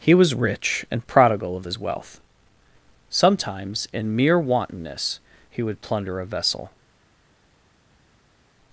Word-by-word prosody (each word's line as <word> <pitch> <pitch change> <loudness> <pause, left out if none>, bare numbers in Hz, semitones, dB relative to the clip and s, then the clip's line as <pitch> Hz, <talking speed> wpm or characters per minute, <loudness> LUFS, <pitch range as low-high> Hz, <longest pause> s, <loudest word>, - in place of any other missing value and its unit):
He 165 - +7
was 180 -6 +6
rich, 115 -4 -1
and 120 +1 -4
prodigal 110 -9 +4
of 90 0 -10
his 85 - -6
wealth. - - -7 0.9
Sometimes, 105 - +1
in 110 -1 -4
mere 150 +9 +5
wantonness, 120 - -3 0.3
he - - -7
would 110 -4 -5
plunder 95 -4 -5
a - - -8
vessel. - - -2
110 Hz, 115 wpm, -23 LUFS, 95-125 Hz, 0.9 s, He